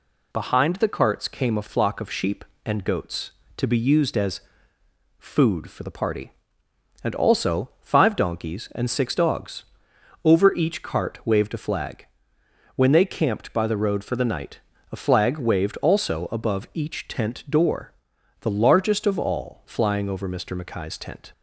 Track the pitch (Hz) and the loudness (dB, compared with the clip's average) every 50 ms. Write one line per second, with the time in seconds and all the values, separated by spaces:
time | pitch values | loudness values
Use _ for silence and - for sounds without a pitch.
0 | _ _ _ _ _ _ _ 110 107 - - 127 139 160 180 175 233 214 - - | _ _ _ _ _ _ _ -6 -2 0 2 2 2 2 0 0 -2 -2 2 2
1 | 135 107 101 - - - - - 131 120 110 107 101 - - 123 107 101 - - | 2 2 2 -2 -8 -12 -4 -2 0 0 0 -2 -4 -2 0 0 0 0 0 -4
2 | 110 - - - - 98 101 - - _ _ _ _ 110 107 107 95 - 95 82 | -8 -8 -6 -4 -2 -2 -4 -4 -10 _ _ _ _ -4 -4 -2 0 -2 -2 -2
3 | - - - - - - _ _ _ _ - - - 113 120 117 113 135 147 156 | -4 -8 -10 -10 -10 -10 _ _ _ _ -6 -4 -2 0 0 0 2 4 4 4
4 | 147 123 - 110 101 98 - - _ _ _ _ _ _ _ _ _ _ _ _ | 2 2 0 0 0 0 -4 -6 _ _ _ _ _ _ _ _ _ _ _ _
5 | _ _ _ _ - - - - 139 113 95 82 76 - - - - 95 - - | _ _ _ _ -20 -2 2 4 4 4 4 0 -4 -10 -14 -10 -10 -10 -6 -4
6 | 110 90 78 69 67 - _ _ _ _ _ _ _ _ _ _ _ _ _ - | -4 -4 -4 -6 -10 -12 _ _ _ _ _ _ _ _ _ _ _ _ _ -6
7 | - 117 - - - 196 233 - - 95 82 87 123 - _ _ _ - - 139 | -6 -6 -2 2 2 2 2 2 2 0 0 -2 -4 -6 _ _ _ 2 4 4
8 | 165 220 208 - 107 87 85 87 - 80 82 107 - - - - 120 120 - - | 4 4 4 0 -2 -2 -2 -6 -6 -8 -8 -8 -10 -12 -6 -4 -4 -2 0 -2
9 | 131 120 - - 170 160 98 - - - - - - _ _ _ _ _ _ _ | -2 -2 0 0 0 0 0 -2 -6 -12 -16 -18 -18 _ _ _ _ _ _ _
10 | _ - - _ _ 160 165 165 196 196 - 180 160 165 - - - - - 113 | _ -20 -20 _ _ 6 6 8 6 4 4 4 -2 -2 -4 -8 -10 -4 -2 -2
11 | 95 - - - - 113 110 104 107 104 - 107 - - 101 85 73 64 62 - | -2 -2 -6 -6 0 2 2 2 2 2 -4 -8 -4 -4 -4 -4 -4 -6 -10 -14
12 | - _ _ _ _ _ _ _ _ _ _ _ _ _ _ - 131 131 143 165 | -20 _ _ _ _ _ _ _ _ _ _ _ _ _ _ 2 4 6 6 4
13 | 196 - - - 165 131 107 - - - _ 113 110 110 113 101 107 104 101 101 | 4 2 0 -2 0 0 0 -4 -8 -6 _ -2 0 0 0 0 0 0 0 -2
14 | 98 - 123 120 127 117 92 73 67 - - - _ _ _ _ _ _ - - | -4 -4 -2 -2 0 -2 -2 -4 -6 -10 -14 -20 _ _ _ _ _ _ -14 -6
15 | - - 131 110 104 117 147 160 127 113 104 92 95 104 - - - 151 190 208 | 0 2 4 4 4 2 0 0 0 0 2 2 0 -2 -2 0 2 2 2 2
16 | - - 82 80 87 - 110 110 - 113 98 98 - _ _ 165 147 156 - - | 0 -2 -4 -4 -4 -4 -6 -4 -2 -2 -2 -2 -6 _ _ -6 -6 -6 -8 -12
17 | - - - - 113 107 127 - - 143 131 151 170 160 - - - - _ _ | -12 -8 -4 -4 -4 -4 -4 -8 -8 0 2 2 2 2 0 -2 -8 -14 _ _
18 | _ _ _ _ _ _ _ _ - 113 101 104 110 127 156 185 - 220 208 - | _ _ _ _ _ _ _ _ -4 -2 0 4 6 6 6 6 4 0 -2 0
19 | - 208 190 190 - 92 87 71 - - - _ _ - - - 113 104 101 104 | 0 -2 -2 0 -2 -2 -4 -4 -6 -10 -16 _ _ -10 -2 0 0 2 2 0
20 | 101 98 98 92 98 90 90 90 - - 92 90 87 - - 87 80 78 - - | -2 -2 -4 -4 -4 -6 -6 -6 -6 -8 -8 -8 -8 -8 -10 -10 -8 -8 -10 -10
21 | - - - - - - - _ | -12 -12 -14 -14 -18 -20 -20 _